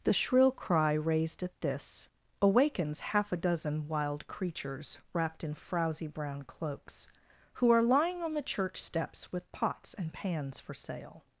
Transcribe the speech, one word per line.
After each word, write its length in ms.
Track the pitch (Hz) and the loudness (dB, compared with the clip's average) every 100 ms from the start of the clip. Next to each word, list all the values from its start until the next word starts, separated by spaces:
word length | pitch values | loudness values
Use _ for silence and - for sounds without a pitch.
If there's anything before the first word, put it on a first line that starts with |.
The 100 | - | 2
shrill 380 | - - 254 262 | 2 4 6 6
cry 420 | 262 - 170 156 | 4 0 2 4
raised 500 | 151 156 160 160 - | 2 2 2 0 -2
at 180 | 180 _ | -6 _
this, 480 | 147 135 - - - _ _ _ | -4 -2 -4 -4 -6 _ _ _
awakens 580 | 202 202 294 - 156 151 | 4 6 4 2 -2 -4
half 320 | - 208 208 | 0 0 0
a 60 | 175 | -2
dozen 500 | 175 170 151 151 147 | 0 0 -2 -2 -2
wild 380 | 156 147 147 | -2 -2 -4
creatures 720 | - - 180 - 139 135 - - _ | -8 -6 -4 -4 -8 -8 -10 -14 _
wrapped 300 | 170 160 - | -2 -2 -2
in 100 | 151 | -6
frowsy 540 | 151 - 175 165 151 156 | -6 -4 0 0 -2 -6
brown 360 | 151 147 139 | -6 -6 -6
cloaks, 640 | 139 - 156 143 - - - _ _ _ _ | -10 -6 -6 -6 -10 -10 -10 _ _ _ _
who 160 | - 240 | 2 6
are 140 | 233 | 6
lying 400 | 233 269 339 359 | 6 4 4 -2
on 100 | 339 | -2
the 80 | 311 | -2
church 400 | - - 185 - | -4 -4 -4 -4
steps 500 | - 165 - - - | -4 -4 -4 -10 -8
with 200 | 180 - | -8 -8
pots 420 | - 190 - - | -4 -4 -4 -10
and 180 | - 160 | -6 -6
pans 480 | - 190 160 139 - | -4 -4 -4 -4 -8
for 140 | - | -12
sale. 500 | 139 - 135 135 160 _ _ | -12 -8 -10 -12 -18 _ _